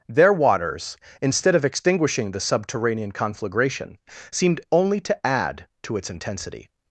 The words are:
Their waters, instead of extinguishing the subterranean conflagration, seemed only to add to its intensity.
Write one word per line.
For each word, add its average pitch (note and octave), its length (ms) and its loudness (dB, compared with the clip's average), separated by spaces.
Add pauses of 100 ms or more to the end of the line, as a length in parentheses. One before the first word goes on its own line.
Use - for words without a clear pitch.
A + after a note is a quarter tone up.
Their E3 240 6
waters, F#2+ 640 0 (240)
instead C#3 320 2
of D#3+ 100 4
extinguishing C#3+ 680 0
the G2 80 -6
subterranean A2 720 -2
conflagration, G#2+ 880 -4 (320)
seemed F3 280 2 (120)
only F#3+ 280 2
to - 280 -2
add G#2+ 400 -2 (160)
to A#2 120 -6
its F#2+ 140 -6
intensity. F#2 640 -10 (200)